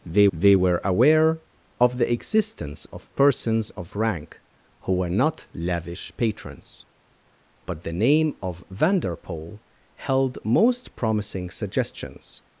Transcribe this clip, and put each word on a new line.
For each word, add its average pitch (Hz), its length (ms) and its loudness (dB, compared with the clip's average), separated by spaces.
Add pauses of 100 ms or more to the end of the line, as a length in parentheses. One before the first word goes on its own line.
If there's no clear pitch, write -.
They 101 280 4
they 98 220 6
were 90 300 4
aware 156 560 4 (400)
of 123 180 4
the 120 140 0
existence - 720 -2
of - 300 -14
persons 117 560 2
of - 240 -10
rank 101 440 -2 (420)
who 95 120 0
were 90 220 0
not 147 380 0
lavish 85 600 -4
patrons, - 720 -6 (800)
but 82 200 -6
the 82 80 -4
name 143 500 2
of 87 280 -6
Vanderpoel 98 920 -2 (340)
held 135 500 -2
most 185 520 2
promising 104 540 -2
suggestions. - 920 -6 (180)